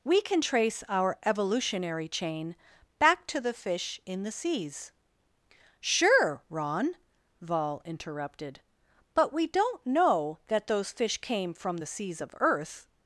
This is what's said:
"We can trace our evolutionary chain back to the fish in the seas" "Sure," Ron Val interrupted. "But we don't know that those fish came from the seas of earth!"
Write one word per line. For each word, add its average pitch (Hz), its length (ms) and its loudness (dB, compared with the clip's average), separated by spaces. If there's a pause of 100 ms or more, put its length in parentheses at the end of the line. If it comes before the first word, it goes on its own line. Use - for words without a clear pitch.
"We 349 160 4
can 403 220 2
trace 226 480 2
our 190 360 2
evolutionary 196 800 0
chain 160 480 -4 (420)
back 330 300 4
to 294 140 -4
the 240 120 -2
fish - 520 -4
in 190 180 -6
the 214 80 -6
seas" 214 640 -6 (880)
"Sure," 349 680 4
Ron 160 460 -2 (460)
Val 160 420 -2
interrupted. 147 800 -10 (520)
"But 320 200 4
we 330 120 2
don't 381 400 0
know 247 600 2
that 214 200 0
those 208 260 -2
fish 220 240 -2
came 190 360 -4
from 175 260 -6
the 160 100 -8
seas 180 340 -8
of 139 180 -10
earth!" 170 480 -2 (180)